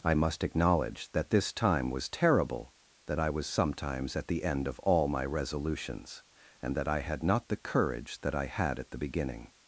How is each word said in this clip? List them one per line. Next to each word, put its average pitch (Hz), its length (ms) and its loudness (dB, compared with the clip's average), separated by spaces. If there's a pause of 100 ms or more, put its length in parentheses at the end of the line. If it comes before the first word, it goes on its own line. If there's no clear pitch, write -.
I 82 100 4
must 80 300 4
acknowledge 82 680 2
that 80 180 0
this - 240 2
time 76 380 2
was 65 180 -4
terrible, 69 640 0 (320)
that 76 140 0
I 78 100 2
was 76 160 -2
sometimes 69 720 -2
at 78 120 -4
the 82 160 -2
end 69 240 0
of 65 120 -6
all 85 280 4
my 67 180 -2
resolutions, 71 1000 -6 (380)
and 65 140 -2
that 71 120 -2
I 76 120 0
had 73 240 -4
not 98 260 0
the 107 80 -2
courage 71 640 -2
that - 140 -2
I 71 100 -2
had 67 340 -2
at 64 120 -10
the - 60 -10
beginning. 65 560 -4 (160)